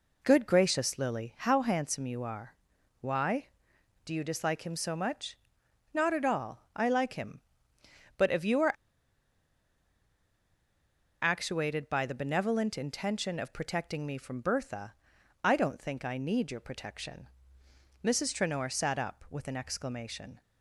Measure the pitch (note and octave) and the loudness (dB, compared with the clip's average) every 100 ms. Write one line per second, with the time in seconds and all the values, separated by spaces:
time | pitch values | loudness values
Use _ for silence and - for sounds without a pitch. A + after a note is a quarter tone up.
0 | _ _ - C#4+ A3+ F3+ F#3+ - B2 - | _ _ 6 6 8 6 6 2 -2 -2
1 | C3 A#2 A#2 - A#3 C4+ A#3+ G3+ D3 - | -2 -2 -6 -4 2 4 4 0 0 -4
2 | C3 A#2+ A#2+ A2 A#2 _ _ _ _ _ | -4 -4 -4 -6 -10 _ _ _ _ _
3 | B2+ C3+ D3 B3+ - _ _ _ _ _ | -2 0 2 0 -4 _ _ _ _ _
4 | - D#3+ D3+ D#3 E3 D#3+ E3+ E3 - E3 | -6 -4 -2 -2 0 -2 -4 -6 -4 -2
5 | G3+ D4+ - - _ _ _ _ _ D#4 | -4 -4 -12 -14 _ _ _ _ _ 0
6 | E4 D#4+ C4+ F3+ A2+ - _ - A#3 B3+ | 0 2 0 0 -2 -12 _ -2 2 2
7 | B3+ - G#2+ - _ _ _ _ - - | 2 -4 -8 -12 _ _ _ _ -20 -20
8 | - - F#3+ F3 F#3 B3+ D#4 - _ _ | -20 2 4 4 2 4 2 0 _ _
9 | _ _ _ _ _ _ _ _ _ _ | _ _ _ _ _ _ _ _ _ _
10 | _ _ _ _ _ _ _ _ _ _ | _ _ _ _ _ _ _ _ _ _
11 | _ _ E3 F3 - E3 D3+ D3+ C#3 C#3 | _ _ 0 0 -2 0 0 -2 0 0
12 | C3 B2 C3+ D#3 G3+ A3+ A3 D#3+ C#3+ - | 0 -2 0 2 2 0 0 -2 -6 -4
13 | G3 G#3 G3 E3+ - - D#3 E3+ - D3+ | -2 -2 -2 -4 -6 -6 -4 -4 -4 -6
14 | D3 C3+ - B2+ C#3+ B3+ - G2+ G2+ _ | -4 -6 -8 -4 0 0 -2 -10 -10 _
15 | _ _ _ _ F3+ C#4+ E3 - - C3+ | _ _ _ _ 2 4 2 0 -6 -4
16 | B2+ C3 C#3 A#3+ - A#2 - B2+ G#2 - | -4 -4 -2 -2 -2 -6 -8 -10 -10 -10
17 | - - - - - - - - - _ | -12 -12 -18 -20 -20 -20 -20 -20 -20 _
18 | G#3 A#3+ C#4 - F3 C#3+ C3 - D3+ C3+ | 0 0 0 0 0 0 -2 0 0 0
19 | A2 - - D3 C#3 C3 - - C3+ B2 | -4 -8 -10 -10 -6 -8 -6 -6 -6 -8
20 | A2+ - - C3 _ _ | -8 -10 -12 -16 _ _